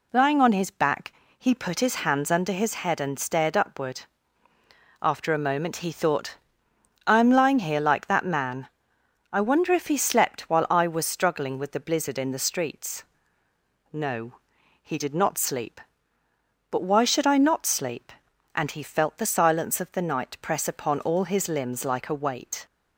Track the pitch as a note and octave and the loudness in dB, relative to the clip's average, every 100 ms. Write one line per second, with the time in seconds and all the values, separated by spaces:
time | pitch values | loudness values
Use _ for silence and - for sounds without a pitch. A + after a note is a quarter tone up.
0 | _ A#3+ C#4 D4 B3+ G3 F#3+ _ C#3+ - | _ 2 4 6 6 4 -2 _ 0 0
1 | - _ _ _ B3+ A#3+ - E3+ B3 - | -8 _ _ _ 0 0 -2 -2 -2 0
2 | E3 C#3 C#3+ E3+ F#3 F#3 A3 - F3+ D#3 | 0 0 2 0 0 -2 -2 -2 -4 -2
3 | C#3 C#3 - E3+ D#3 F#3+ - - C3+ C3 | -4 -4 -2 0 2 0 -2 -4 -8 -10
4 | - _ _ _ _ _ _ _ _ _ | -16 _ _ _ _ _ _ _ _ _
5 | D#3+ C#3+ - D#3 C#3+ C#3 E3+ - F3 D3 | -2 -2 -2 0 0 -2 -4 -6 -8 -2
6 | E3 C#3+ - - _ _ _ _ _ _ | 0 0 -4 -16 _ _ _ _ _ _
7 | - A3 A#3+ B3+ C4 C4+ E3 D3 D3+ C#3+ | 2 6 6 6 6 2 0 0 2 0
8 | - G3 F#3 D#3 C3 B2+ C3 _ _ _ | 2 -2 0 -2 -2 -8 -14 _ _ _
9 | _ _ _ G3+ G#3 D4 F4+ F4+ - C#4+ | _ _ _ -2 2 2 2 0 0 -2
10 | - A#3 - - - D#3+ - F3 E3+ D#3+ | 2 2 2 -2 -2 0 2 2 2 -2
11 | - - F3+ D#3+ C3+ C3 C#3 C#3+ - D#3+ | -4 0 0 0 -6 -6 -6 -8 -4 -4
12 | D#3 C3 C3 C3 - - D#3 - - - | -2 -4 -6 -4 -4 -2 -6 -6 -12 -12
13 | - _ _ _ _ _ _ _ _ D3+ | -14 _ _ _ _ _ _ _ _ -6
14 | D3 A#2+ A#2 - _ _ _ _ _ D#3 | -4 -6 -8 -16 _ _ _ _ _ -6
15 | C#3+ D#3 G3 - - E3+ A2+ - - _ | -4 0 0 0 -4 -4 -6 -14 -20 _
16 | _ _ _ _ _ _ _ G3 F#3 G3+ | _ _ _ _ _ _ _ -4 2 2
17 | A#3+ - C#4+ C#4+ C#4+ E4 - - C3 A#2+ | 4 2 2 4 4 2 -2 -4 -4 -8
18 | - - _ _ _ - D3 D#3 C#3 - | -14 -20 _ _ _ -6 -4 -6 -4 0
19 | D#3 - A3 - E3 D#3+ D3 - F3+ - | 0 0 -2 4 4 4 -2 -4 -4 -4
20 | F3 C3 - - - D#3 - - D#3 C#3+ | -2 -2 -4 -12 -6 -4 -4 -4 -2 0
21 | - E3+ F3 G3 F3 D3+ B2 B2 C#3 B2+ | 0 0 0 -2 0 -4 -4 -4 -4 -4
22 | - D3+ C#3+ B2+ - - - _ _ | -4 -4 -4 -6 -10 -14 -14 _ _